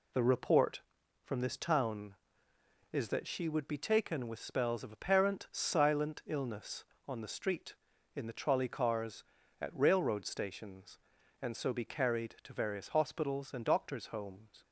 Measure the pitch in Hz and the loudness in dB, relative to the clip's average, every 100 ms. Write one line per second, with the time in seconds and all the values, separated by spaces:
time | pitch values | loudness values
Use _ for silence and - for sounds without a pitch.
0 | _ 131 120 127 - 156 - - _ _ | _ 2 4 2 6 4 6 -2 _ _
1 | _ _ - 127 123 - - 151 117 107 | _ _ -4 -2 -2 -4 2 2 2 -2
2 | 104 98 _ _ _ _ _ _ _ 156 | -8 -14 _ _ _ _ _ _ _ -4
3 | 113 - - - 165 156 143 147 - 220 | 0 -2 -2 -4 -2 -2 -2 -6 2 2
4 | - 151 120 113 - 131 120 117 107 107 | 2 -4 -4 -6 -2 0 2 0 -4 -10
5 | - 190 196 196 - - - 170 147 147 | 2 4 4 0 -8 -6 0 4 6 4
6 | 151 151 - 151 131 104 - - - _ | 0 -4 -4 -2 -2 -4 -8 -14 -14 _
7 | - 120 107 - 196 180 - - _ _ | -8 -6 -6 -4 -2 -2 -8 -18 _ _
8 | _ - 113 113 - 131 127 - 120 113 | _ -6 -6 -4 2 2 2 0 2 2
9 | 113 - - _ _ _ 73 - 143 190 | -2 -8 -20 _ _ _ -8 4 4 6
10 | 143 104 - - 101 - 104 95 98 - | 2 0 -4 -4 -6 -6 -10 -12 -16 -20
11 | _ _ _ _ 123 117 139 120 110 - | _ _ _ _ -6 -2 -2 -2 -4 0
12 | 127 117 117 - - 117 107 101 - 156 | 2 2 -4 -10 -10 -4 -2 -2 0 0
13 | 156 - 139 139 135 127 117 170 - 127 | 0 -2 -2 -2 -6 -6 0 0 0 -10
14 | - 110 101 95 110 - _ | -6 -8 -8 -12 -18 -20 _